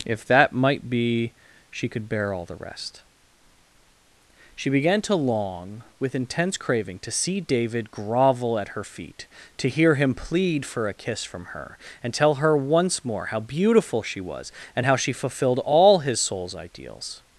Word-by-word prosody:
If 115 0 -5
that 125 - +6
might 135 +2 +1
be 120 -1 -1 0.4
she 125 - -5
could 115 -3 -9
bear 105 -2 -2
all 90 -2 -7
the - - -14
rest. - - -12 1.5
She - - -4
began 165 +10 +3
to 205 0 +1
long 105 - -4 0.2
with 135 -1 -4
intense 165 +8 -2
craving 110 - -3
to 115 - -11
see 180 - 0
David 120 - -2
grovel 120 +2 +1
at 100 - -7
her - - -9
feet, - - -14 0.3
to 135 - -1
hear 160 +3 +4
him 135 -2 +2
plead 165 -4 -2
for 115 -3 -4
a 100 - -5
kiss - - -6
from - - -12
her, - - -13 0.3
and 120 - -5
tell 150 0 +4
her 155 +1 +3
once 165 +3 +1
more 110 -4 -5
how 110 - -3
beautiful 180 - +2
she 100 0 -7
was, 90 -2 -11 0.2
and 125 - -1
how 135 -1 +5
she 130 +2 0
fulfilled 130 0 -1
all 185 +6 +7
his 130 -8 -2
soul's 90 0 -2
ideals. - - -13
125 Hz, 175 wpm, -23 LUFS, 110-150 Hz, 1.5 s, all